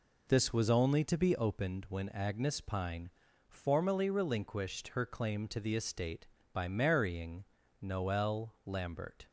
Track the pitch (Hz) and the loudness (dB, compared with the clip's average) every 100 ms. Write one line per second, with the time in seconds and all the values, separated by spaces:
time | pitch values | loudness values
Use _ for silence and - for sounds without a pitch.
0 | _ _ - 131 - 117 110 117 131 147 | _ _ 4 4 4 2 4 6 6 4
1 | 151 160 180 165 110 - 95 95 - 98 | 2 2 2 4 0 0 -4 -4 -4 -4
2 | 98 101 101 104 139 - - 101 87 85 | -4 -2 -2 0 -2 -2 -4 -2 -2 -4
3 | 87 _ _ _ _ - - 143 185 190 | -8 _ _ _ _ -6 2 2 2 0
4 | 196 196 175 113 98 104 95 - - - | 0 0 0 0 0 -4 -4 -6 -6 -4
5 | 120 - 113 104 107 117 107 110 - - | -4 -2 -2 -2 -4 -4 -2 -2 -2 -4
6 | 85 82 - - _ 92 90 101 143 160 | -6 -6 -12 -20 _ -4 -2 0 2 2
7 | 98 85 82 85 - _ _ _ 98 95 | 2 -2 -6 -10 -14 _ _ _ -4 -2
8 | 92 101 104 107 110 _ - 95 87 85 | 0 2 0 -2 -6 _ -6 -4 -4 -6
9 | 87 _ - | -10 _ -20